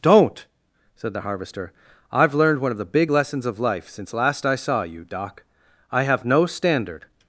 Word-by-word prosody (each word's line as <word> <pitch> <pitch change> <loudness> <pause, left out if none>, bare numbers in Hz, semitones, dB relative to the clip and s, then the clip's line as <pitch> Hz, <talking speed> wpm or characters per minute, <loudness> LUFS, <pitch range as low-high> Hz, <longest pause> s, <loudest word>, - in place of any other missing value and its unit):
"Don't!" - - +6 0.5
said - - -7
the - - -6
Harvester. 100 -2 -8 0.4
"I've 160 0 +4
learned 155 0 +4
one 135 -1 -1
of 115 - -6
the 105 - -6
big 155 +5 +2
lessons 145 -3 0
of 115 -3 -4
life 110 -8 -2
since 100 0 -12
last 140 +4 0
I 135 0 +3
saw 130 -8 -1
you, 85 0 -13
Doc. 85 - -10 0.5
I 125 +1 +2
have 130 -2 +1
no 145 +7 +5
standard. 145 - -2
130 Hz, 190 wpm, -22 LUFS, 105-145 Hz, 0.5 s, Don't